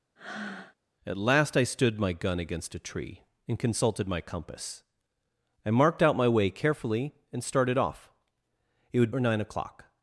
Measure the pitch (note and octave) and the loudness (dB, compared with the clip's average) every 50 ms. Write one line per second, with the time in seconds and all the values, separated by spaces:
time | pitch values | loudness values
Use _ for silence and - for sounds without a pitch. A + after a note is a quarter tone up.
0 | _ _ _ _ - - - G#2 G#2 G2+ G2 F#2 - - _ _ _ _ _ _ | _ _ _ _ -16 -14 -12 -10 -10 -10 -12 -14 -16 -18 _ _ _ _ _ _
1 | _ G#2 F#2+ F#2+ G2+ A#2 C3+ D3+ D3+ - - D3 B2+ - - - C3+ A#2 G#2+ G#2 | _ -10 -6 -2 0 2 4 4 2 2 2 0 0 0 2 2 2 2 2 2
2 | G#2+ F#2 F2 E2 - F#2+ F2+ F2+ E2+ D#2+ F2 E2+ - - - F2 - - - F2+ | -2 -2 -2 -2 -2 -2 -2 -2 -4 -4 -6 -6 -6 -10 -12 -12 -12 -10 -8 -8
3 | B1 - G2 - _ _ _ _ _ - A#2 - - A#2+ G#2 - C3 A2+ G2+ - | -8 -10 -12 -18 _ _ _ _ _ -6 -4 -2 -2 -2 0 2 0 0 0 -2
4 | G#2 F#2+ F#2 E2 - - - F2 D2+ - - - - - - - _ _ _ _ | -4 -4 -4 -6 -6 -8 -10 -10 -10 -10 -14 -14 -12 -14 -14 -16 _ _ _ _
5 | _ _ _ _ _ _ _ _ _ _ _ _ _ G#2+ A2 A#2+ C#3+ E3 E3 - | _ _ _ _ _ _ _ _ _ _ _ _ _ 2 4 4 4 4 4 4
6 | E3+ D#3 C3+ G#2+ B2 B2 A#2 A2 G2+ F#2+ - - - D3+ D3+ - - A#2 G#2+ A2+ | 4 4 4 4 4 4 4 4 4 2 0 0 0 0 0 0 -2 -2 -2 -2
7 | C3+ D3 _ _ _ _ - B2 - - - C#3 B2+ B2 B2 C3 A2+ D#2 - - | -2 -6 _ _ _ _ -10 -8 -8 -2 0 2 2 2 2 0 0 0 -4 -10
8 | - _ _ _ _ _ _ _ _ _ _ _ _ _ _ _ _ _ - B2 | -20 _ _ _ _ _ _ _ _ _ _ _ _ _ _ _ _ _ 2 2
9 | A#2+ A2+ A2 C3+ B2 A#2 A2 G#2+ G#2 - - - - - _ - - _ _ _ | 2 2 2 0 2 2 2 0 -2 -4 -4 -6 -6 -6 _ -20 -20 _ _ _